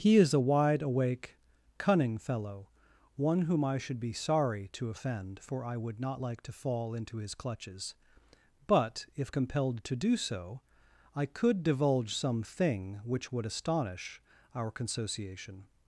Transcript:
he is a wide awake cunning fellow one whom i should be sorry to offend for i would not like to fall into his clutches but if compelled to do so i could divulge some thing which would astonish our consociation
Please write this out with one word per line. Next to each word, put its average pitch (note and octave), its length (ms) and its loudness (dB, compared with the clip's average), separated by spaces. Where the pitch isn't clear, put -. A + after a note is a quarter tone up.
he G#3+ 160 8
is E3+ 160 8
a D3 60 6
wide C#3+ 420 4
awake B2+ 560 0
cunning C#3 400 4
fellow G#2 520 -6
one D#3+ 260 2
whom D#3 200 2
i C3+ 140 0
should B2+ 220 -6
be A#2 140 -4
sorry A#2+ 560 0
to A#2+ 200 -6
offend G2+ 500 -6
for C3 240 -8
i A#2+ 140 -6
would A2+ 220 -6
not C3 240 -6
like A#2+ 220 -6
to - 100 -12
fall A#2 420 -4
into A2+ 220 -8
his G#2 180 -8
clutches - 640 -10
but B2+ 380 2
if C3+ 160 -4
compelled C3 540 -2
to C3 120 -4
do G#3+ 220 2
so F#2+ 420 -6
i C#3+ 100 -2
could G3 400 0
divulge C3+ 500 2
some A#2+ 280 0
thing G2+ 640 -2
which B2 280 -4
would A#2+ 140 -4
astonish A2 760 -4
our A2+ 160 -4
consociation G2 920 -8